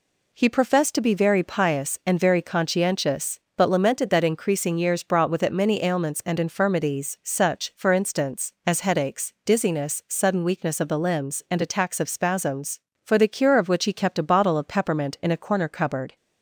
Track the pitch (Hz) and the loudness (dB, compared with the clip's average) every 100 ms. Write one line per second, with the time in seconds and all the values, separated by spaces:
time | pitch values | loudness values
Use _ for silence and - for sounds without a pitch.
0 | _ _ _ - 240 - 247 269 302 - | _ _ _ 0 2 2 2 2 2 0
1 | 233 185 202 202 170 - 185 143 139 - | 0 2 4 4 0 0 0 0 -4 -4
2 | - 180 185 180 - 175 160 175 175 190 | -2 2 4 2 0 -2 0 0 0 0
3 | 151 139 - - _ - 180 185 202 254 | -2 -2 -6 -10 _ 0 2 4 2 0
4 | 240 170 165 160 - 196 180 170 175 175 | 0 2 2 -2 -2 -2 0 0 0 -2
5 | - 175 156 160 - 180 208 214 180 180 | 0 2 2 0 0 0 0 0 0 0
6 | 160 151 - 165 165 - 196 180 151 139 | -2 -4 -4 -2 -4 0 0 2 -2 -4
7 | 139 - - - 180 - - _ 196 185 | -8 -10 -8 0 0 0 -10 _ 2 2
8 | 196 - 139 127 - _ - 170 196 170 | 0 -4 -4 -6 -10 _ -4 -2 0 0
9 | 139 - - _ - 226 196 160 147 - | -2 -6 -12 _ 0 0 2 -2 -4 -8
10 | _ - 190 185 170 185 165 156 151 156 | _ -2 0 2 -2 -2 -4 -4 -2 0
11 | 180 165 139 - _ 180 170 - 185 - | 0 -2 -4 -8 _ -4 -2 -2 -4 -4
12 | 180 - 180 185 165 135 143 - _ _ | -6 -2 -2 -2 -2 -4 -8 -12 _ _
13 | - 214 214 - 269 269 180 180 - - | 0 2 2 2 4 4 2 0 0 -2
14 | 185 - 156 180 196 156 143 202 190 156 | -2 -2 2 2 4 0 -2 -4 -2 -2
15 | 143 - 170 165 - 202 160 - 151 131 | -2 -4 -2 -2 -2 -2 -2 -4 -4 -4
16 | 131 _ _ _ | -8 _ _ _